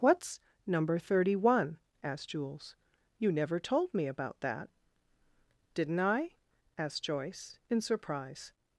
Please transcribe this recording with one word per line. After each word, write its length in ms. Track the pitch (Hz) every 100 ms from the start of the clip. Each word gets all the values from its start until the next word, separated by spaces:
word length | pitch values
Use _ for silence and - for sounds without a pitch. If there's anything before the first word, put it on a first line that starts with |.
"What's 380 | 254 359 - - _ _
Number 320 | - 170 160 170
Thirty 380 | - 190 180
one?" 420 | 196 220 247 151 160 _ _
asked 280 | 147 131 -
Jules. 480 | 160 139 147 - - _ _ _ _
"You 140 | 214
never 280 | 151 151 170
told 360 | - 277 359
me 100 | 196
about 360 | 139 135 127 -
that." 280 | 135 117 - _ _ _ _ _ _ _ _ _ _
"Didn't 260 | - 151 170
I?" 360 | 190 226 339 _ _ _ _ -
asked 260 | 151 -
Joyce, 600 | - 143 143 - - - _
in 100 | 233
surprise. 720 | - 220 - 143 135 139 - _ _